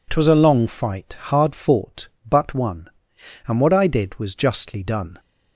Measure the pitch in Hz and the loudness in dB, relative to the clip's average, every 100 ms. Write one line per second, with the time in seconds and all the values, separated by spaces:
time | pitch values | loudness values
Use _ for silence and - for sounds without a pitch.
0 | - - 156 151 156 131 113 - 117 95 | -2 2 4 6 6 4 0 -4 -6 -6
1 | - - - 143 151 - - 123 - - | -12 -18 -2 0 0 -2 0 0 0 -16
2 | - _ 110 143 - 131 120 82 82 _ | -20 _ 0 0 0 -4 -4 -6 -16 _
3 | _ _ - - - 113 147 190 196 123 | _ _ -20 -16 -4 0 4 4 2 0
4 | 98 - 104 - 135 - - 101 92 110 | -4 -8 -10 -2 -2 -2 -8 -8 -6 -6
5 | 85 90 _ _ _ | -6 -14 _ _ _